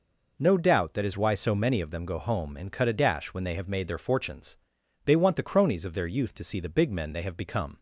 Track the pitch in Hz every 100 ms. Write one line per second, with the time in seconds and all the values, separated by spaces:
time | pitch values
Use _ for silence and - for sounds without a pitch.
0 | _ _ _ _ 151 190 170 135 87 -
1 | 101 98 107 104 - 101 117 120 80 82
2 | 87 82 120 107 73 71 95 - 120 110
3 | 139 76 - 95 90 85 95 98 85 85
4 | - 127 - 69 - - _ _ _ _
5 | - 160 185 - - 190 190 87 90 82
6 | 87 113 120 - 107 98 82 80 160 90
7 | 76 76 92 87 - 113 73 71